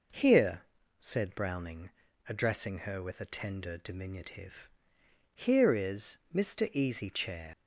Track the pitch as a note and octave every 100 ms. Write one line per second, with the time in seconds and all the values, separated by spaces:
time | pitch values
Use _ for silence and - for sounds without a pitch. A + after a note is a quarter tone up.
0 | _ - C#4 G3 G2 F2 _ _ _ _
1 | - B2 F#2+ - F#2+ F2+ E2+ E2 F#2 _
2 | _ _ - A2 A#2 G#2+ G#2+ F#2 G2+ G2
3 | F2+ - G#2 - G#2 F#2+ F2+ E2+ - F#2
4 | F#2 F#2+ E2 - F2+ - - _ _ _
5 | _ _ _ - - C4+ A3+ A2 F#2+ G2
6 | - - _ E3+ G3+ - A3 C#3+ C3+ A#2
7 | G2 - - E2+ D#2+ D#2+